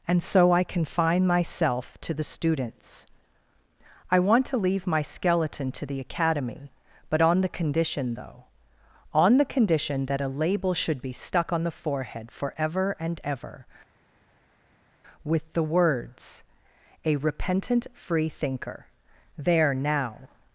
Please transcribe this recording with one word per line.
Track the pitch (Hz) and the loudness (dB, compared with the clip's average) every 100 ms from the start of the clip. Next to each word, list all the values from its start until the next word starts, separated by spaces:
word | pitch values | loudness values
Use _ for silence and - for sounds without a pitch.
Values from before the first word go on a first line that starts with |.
| - | 2
and | 180 | 0
so | - 190 180 | 4 4 6
I | 175 | 4
confine | 180 175 160 - 165 180 | 2 -2 -2 0 2 2
myself | 185 175 170 - 151 123 - - | 2 2 0 0 0 0 -6 -12
to | - | -6
the | 147 | -4
students. | 151 - 165 147 120 - - - - _ _ _ _ _ _ _ - - - | -4 0 0 0 -2 -8 -12 -12 -14 _ _ _ _ _ _ _ -20 -20 0
I | 180 | 2
want | 185 240 254 | 4 2 2
to | 240 | 0
leave | 185 190 | 0 0
my | 175 156 | 0 -2
skeleton | 147 - 175 170 156 - 131 | -2 -2 0 2 0 -4 -6
to | - | -6
the | 131 135 | -6 -6
academy, | 131 - 165 151 123 - 143 _ _ - - | -8 -2 0 0 -4 -8 -16 _ _ -20 -4
but | 156 | 2
on | 165 175 | 4 4
the | 185 | 0
condition | - 160 147 165 - 127 | 0 0 2 0 -2 -4
though, | 117 65 - _ _ _ _ _ - - | -6 -10 -18 _ _ _ _ _ -20 -2
on | 151 185 254 | 4 6 6
the | 285 | 4
condition | 277 202 160 - 139 131 | 2 4 2 2 -2 0
that | 139 | 0
a | 139 | -2
label | 135 160 196 185 | 0 0 0 0
should | 175 - 139 | -2 -2 -2
be | 131 | -4
stuck | 120 - 175 165 | -6 -2 -2 0
on | 165 | -2
the | 170 | -2
forehead | - 156 139 127 117 110 | -4 -4 -4 -4 -10 -12
forever | - 139 - 156 175 190 - | -6 -6 -2 -2 0 -2 -2
and | 165 170 | -4 -4
ever, | 147 139 113 - - - - _ _ _ _ _ _ _ _ _ _ _ - - | -4 -6 -8 -14 -20 -20 -20 _ _ _ _ _ _ _ _ _ _ _ -20 -14
with | 147 160 - | -2 -2 0
the | 170 | -2
words: | 156 170 170 127 117 - - - _ _ _ _ _ _ | 0 2 2 2 -6 -12 -10 -10 _ _ _ _ _ _
'A | 156 147 | -2 0
repentant | 151 - - 185 - 240 - | 0 0 0 0 0 -2 -2
free | - - 165 156 | -16 -4 -2 -2
thinker.' | - 139 131 - 95 - _ _ _ _ - | -4 -4 -4 -8 -12 -18 _ _ _ _ -4
There | 143 165 151 | 2 4 4
now!" | 131 143 151 123 107 131 _ _ | 2 0 0 -2 -8 -20 _ _